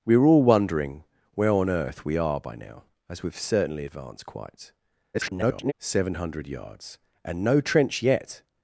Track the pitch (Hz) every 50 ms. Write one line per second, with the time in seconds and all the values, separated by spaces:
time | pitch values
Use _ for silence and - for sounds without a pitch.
0 | _ 113 117 120 135 156 165 151 131 120 113 104 101 92 85 78 73 69 69 78
1 | - _ _ _ _ _ _ 98 104 107 104 98 92 95 90 85 73 62 - -
2 | - 76 78 82 82 78 73 69 - 64 57 57 53 50 55 - _ _ _ _
3 | _ - 90 - - 85 - - - - 113 104 90 71 76 73 71 69 - 73
4 | 65 60 52 - - - - 55 53 50 _ _ - - _ _ _ _ _ _
5 | _ _ - - - - 95 90 92 87 - - - - - _ - - - 101
6 | 92 95 87 80 90 82 73 76 69 71 69 60 50 50 52 50 - - - _
7 | _ _ _ _ _ 87 85 87 95 117 135 147 139 - - 160 139 117 - -
8 | 107 127 131 - - - - - _ _ _ _